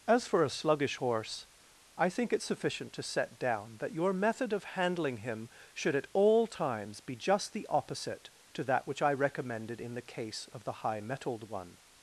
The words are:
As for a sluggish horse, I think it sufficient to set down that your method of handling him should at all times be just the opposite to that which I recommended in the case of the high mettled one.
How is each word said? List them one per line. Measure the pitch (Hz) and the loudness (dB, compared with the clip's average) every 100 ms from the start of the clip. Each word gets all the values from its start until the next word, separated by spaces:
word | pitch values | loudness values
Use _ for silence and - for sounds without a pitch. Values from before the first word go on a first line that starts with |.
| - | 8
As | 240 - | 6 6
for | 190 | 4
a | 143 | 4
sluggish | - 156 151 139 | 4 4 4 4
horse, | - 127 113 110 - - - - - - - | 0 0 0 -2 -10 -14 -20 -20 -20 -18 0
I | 175 | 0
think | 208 240 | 2 0
it | 226 | 0
sufficient | - 185 156 - 120 | -2 -2 -2 -2 -8
to | - | -10
set | - - - - | -4 -2 -2 -2
down | 127 110 110 110 | 0 0 -4 -8
that | 147 | -6
your | 156 185 | 0 0
method | 185 208 220 254 | 2 0 0 -2
of | 202 | -2
handling | - 190 180 175 147 120 | -4 0 0 2 -2 -2
him | 120 110 117 - - | -4 -6 -8 -16 -16
should | - 180 | -4 0
at | 139 - | 0 0
all | 196 208 220 226 | 4 6 6 2
times | - 151 110 104 101 | 0 -2 -2 -6 -10
be | - | -10
just | 120 - 196 - | -6 2 2 2
the | 220 - | -8 0
opposite | 151 - 135 - 101 - - - | -2 0 -8 -6 -8 -12 -20 -12
to | - | -6
that | 131 127 - | 0 0 0
which | 139 | 0
I | 147 | 2
recommended | 139 135 - 123 113 110 117 | 4 2 0 -6 -6 -6 -8
in | 120 | -8
the | 120 | -8
case | - - 113 - - | -10 -8 -8 -8 -10
of | 123 | -10
the | 117 | -8
high | 110 120 110 | -4 -2 -2
mettled | 104 135 143 113 104 | -4 -6 -4 -6 -6
one. | 104 90 82 - - | -8 -8 -16 -20 -20